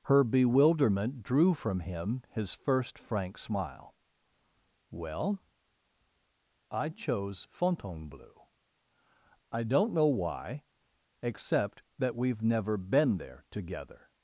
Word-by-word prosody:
Her 140 0 +7
bewilderment 130 -2 +4
drew 155 - +5
from 95 - -2
him 90 +8 -4
his 105 -5 -3
first 130 -3 0
frank 95 -4 -4
smile. 95 -10 -5 0.9
"Well 85 - -3 1.3
I - - -1
chose 100 -1 -4
Fontainebleau 90 - -4 1.0
I 115 0 -1
don't 190 - +3
know 155 -2 +4
why... 95 - -1 0.6
except - - -1 0.2
that 125 -3 0
we've 125 -2 -1
never 110 -2 +2
been 100 +4 +3
there - - -13
together." - - -9
115 Hz, 100 wpm, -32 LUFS, 95-140 Hz, 1.3 s, Her